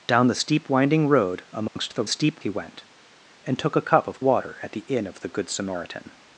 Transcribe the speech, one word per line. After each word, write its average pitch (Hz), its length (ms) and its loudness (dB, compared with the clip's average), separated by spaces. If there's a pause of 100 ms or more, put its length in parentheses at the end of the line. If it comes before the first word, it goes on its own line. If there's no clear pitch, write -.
Down 120 180 6
the 117 100 4
steep - 360 0
winding 143 400 4
road 98 420 2
amongst - 440 -6
the 117 120 -2
steep - 360 -2
he - 120 -4
went, 92 340 -10 (600)
and 131 160 -4
took - 160 -2
a - 120 0
cup 147 200 4
of - 140 -10
water 127 420 0
at - 120 -12
the 107 100 -8
inn 117 220 -2
of 87 160 -12
the 95 80 -8
Good 101 180 -6
Samaritan. 92 640 -8 (260)